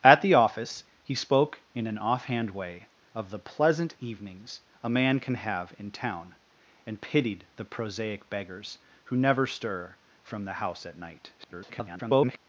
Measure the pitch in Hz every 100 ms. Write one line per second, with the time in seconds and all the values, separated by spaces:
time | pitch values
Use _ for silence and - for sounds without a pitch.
0 | 135 151 196 147 110 - 123 - - _
1 | - 131 - 135 147 - _ 127 110 104
2 | 104 127 - 117 113 98 90 87 - _
3 | _ 113 98 101 - - 156 160 170 -
4 | 120 101 98 92 110 - _ _ 117 123
5 | 131 135 - 117 104 92 90 - 104 -
6 | - 87 90 - _ _ _ _ - 107
7 | - 151 120 92 - - 104 - 110 95
8 | 110 101 - 104 92 92 107 - _ _
9 | - 127 135 131 131 - 113 92 90 -
10 | _ _ - 107 98 92 101 85 95 80
11 | 85 76 - _ - 87 98 - 101 90
12 | 113 135 123 -